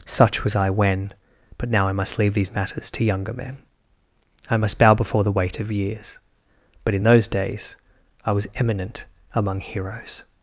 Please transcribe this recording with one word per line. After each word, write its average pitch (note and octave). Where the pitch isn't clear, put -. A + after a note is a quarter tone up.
Such -
was G#2
I G2
when, G2
but B2
now G2+
I F#2+
must G2
leave G#2
these G2+
matters -
to -
younger G2
men; C3
I A#2
must A2
bow A2+
before G#2+
the G2+
weight F#2
of G#2+
years, G2+
but G#2
in G2
those A2+
days G2
I A2
was G2+
eminent G2+
among G2
heroes. -